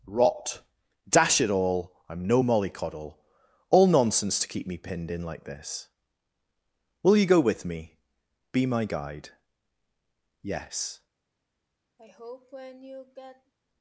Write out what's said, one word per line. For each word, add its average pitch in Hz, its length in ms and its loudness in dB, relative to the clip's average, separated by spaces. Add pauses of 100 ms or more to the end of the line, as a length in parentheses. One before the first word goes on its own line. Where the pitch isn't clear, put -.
"Rot! - 560 0 (440)
Dash 160 320 4
it 117 100 2
all, 92 600 -2
I'm 87 160 -8
no 120 160 4
mollycoddle! 87 800 -2 (500)
All 190 180 8
nonsense 117 520 2
to - 100 -6
keep - 180 -8
me 90 100 -6
pinned 85 340 -8
in 85 120 -6
like 82 220 -10
this. - 440 -14 (1120)
Will 202 140 6
you 202 100 4
go 175 140 6
with 107 260 0
me 82 320 -10 (560)
be 131 140 0
my 117 180 -2
guide?" 76 460 -8 (1120)
"Yes!" - 580 -10 (2750)